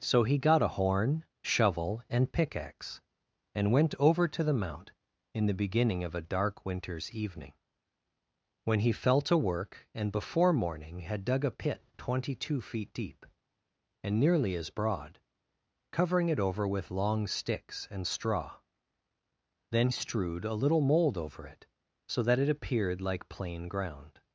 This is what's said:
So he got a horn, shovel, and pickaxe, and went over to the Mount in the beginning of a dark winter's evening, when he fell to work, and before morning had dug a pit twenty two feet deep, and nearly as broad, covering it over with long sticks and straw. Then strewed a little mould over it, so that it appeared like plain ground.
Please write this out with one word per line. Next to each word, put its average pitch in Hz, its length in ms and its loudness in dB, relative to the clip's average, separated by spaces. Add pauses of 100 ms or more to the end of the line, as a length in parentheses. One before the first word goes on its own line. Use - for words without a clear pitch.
So 120 200 4
he 135 160 2
got 156 240 4
a 98 60 2
horn, 101 560 2 (180)
shovel, 98 640 2
and 123 220 2
pickaxe, - 680 -4 (520)
and 101 180 2
went 147 280 4
over 165 280 4
to 160 160 -4
the 147 100 2
Mount 90 400 -4 (380)
in 107 140 0
the 104 80 2
beginning 98 500 2
of 85 120 -4
a 82 120 -6
dark 98 380 0
winter's 90 480 -6
evening, 95 400 -8 (1080)
when 110 160 2
he 113 120 2
fell 131 300 2
to 170 160 0
work, 87 560 -2
and 107 180 -2
before 165 420 2
morning 85 480 -2
had 98 220 -4
dug 131 220 0
a 123 60 -2
pit - 320 -6 (160)
twenty 131 340 -2
two 135 280 -4
feet 110 320 -6
deep, 90 340 -8 (760)
and 104 160 2
nearly 135 360 4
as 82 160 -6
broad, 90 480 -4 (720)
covering 170 380 0
it 151 100 2
over 98 280 0
with 98 240 -2
long 104 360 0
sticks - 640 -6
and 95 160 -6
straw. - 480 -4 (1160)
Then 120 200 4
strewed 90 560 -2
a 110 100 -4
little 143 260 2
mould 147 360 2
over 78 300 -8
it, - 200 -20 (420)
so 120 160 -2
that 123 160 2
it 139 80 2
appeared 104 520 0
like 95 280 -4
plain 85 400 -6
ground. 80 500 -6 (160)